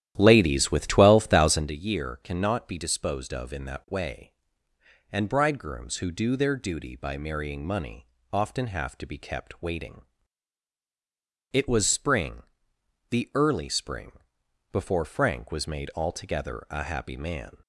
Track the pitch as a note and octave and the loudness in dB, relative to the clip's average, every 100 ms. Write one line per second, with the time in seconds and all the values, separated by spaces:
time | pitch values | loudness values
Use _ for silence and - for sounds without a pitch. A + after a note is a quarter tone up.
0 | _ - G2+ A2+ E2 C#2 - D2+ - - | _ 6 10 10 8 2 0 0 2 8
1 | G2+ A2 - F2 D#2 D#2 D2+ D#2 G2 F#2+ | 10 8 6 6 6 2 -2 -6 -4 -4
2 | B1+ A#1+ - F2 G2+ A#2 - F2 D#2+ - | -4 -10 -8 -2 -2 -2 -6 -8 -4 -4
3 | F2 C#2 C2 C2+ B1 C#2 C2+ C2 _ F#2+ | -4 -6 -6 -10 -8 -10 -10 -12 _ -4
4 | D#2+ A1+ - _ _ _ _ _ _ _ | -4 -8 -18 _ _ _ _ _ _ _
5 | _ G2+ G2+ C3+ D3 C#3+ D#2 B1 A#1+ - | _ -2 0 2 2 0 -8 -10 -10 -6
6 | F#2 E2+ A2+ B2+ C#3 C3+ G2 D#2+ B1+ B1+ | -6 -2 -2 0 0 0 -4 -6 -8 -10
7 | C#2 C#2 D2+ D2+ D2 C#2+ D#2 G2+ C2 A1 | -8 -6 -6 -6 -6 -6 -4 -4 -6 -12
8 | _ _ _ G2 G#2+ - B2 F#2+ C2 - | _ _ _ -2 -2 -4 -4 -4 -6 -8
9 | C#2+ D2 - C2 - - E2+ E2 - - | -12 -12 -8 -10 -10 -8 -6 -6 -8 -16
10 | _ _ _ _ _ _ _ _ _ _ | _ _ _ _ _ _ _ _ _ _
11 | _ _ _ _ _ C3 C#3 A#2 G2 - | _ _ _ _ _ -2 2 2 2 0
12 | D3 B2 C#2 A1+ - _ _ _ _ _ | 0 0 0 -10 -18 _ _ _ _ _
13 | _ A#2+ - C3+ D3+ G#2+ C#2 - - B1 | _ -4 -2 0 2 0 -2 -6 -6 -10
14 | - - _ _ _ _ _ G2+ - F2+ | -10 -20 _ _ _ _ _ -6 0 -2
15 | D#2 - C3 B1+ - D#2 D#2 D2 C#2 - | 0 0 0 0 -6 -6 -4 -6 -8 -4
16 | E2 - F#2 D#2 - A#1 - D2+ D2 D2 | -6 -6 -6 -4 -4 -10 -8 -8 -6 -6
17 | - B1+ D#2+ D#2+ G#1+ - | -8 -8 -6 -8 -10 -18